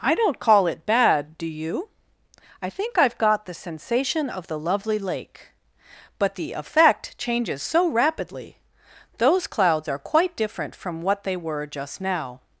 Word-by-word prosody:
'I - - +3
don't 425 - +1
call 205 -5 +6
it 160 -1 -4
bad, 160 -10 +3
do 165 - -5
you? 160 - -5 0.7
I - - -3
think 420 +2 -5
I've 255 -8 +5
got 215 -1 +2
the 180 - -9
sensation 245 - -2
of 185 -7 -8
the 155 -1 -5
lovely 200 +6 -1
lake. 195 -3 -7 0.7
But - - +1
the - - -6
effect 320 0 +3
changes 235 - -2
so 345 +2 +3
rapidly. 305 +4 -1 0.6
Those 325 +10 +3
clouds 165 -6 +2
are 140 -1 -3
quite 335 - +1
different 215 -4 -4
from 170 -3 -7
what 200 +3 0
they 190 -1 -2
were 155 -3 -5
just 145 +2 -9
now. 160 -10 -3
200 Hz, 160 wpm, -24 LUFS, 160-255 Hz, 0.7 s, call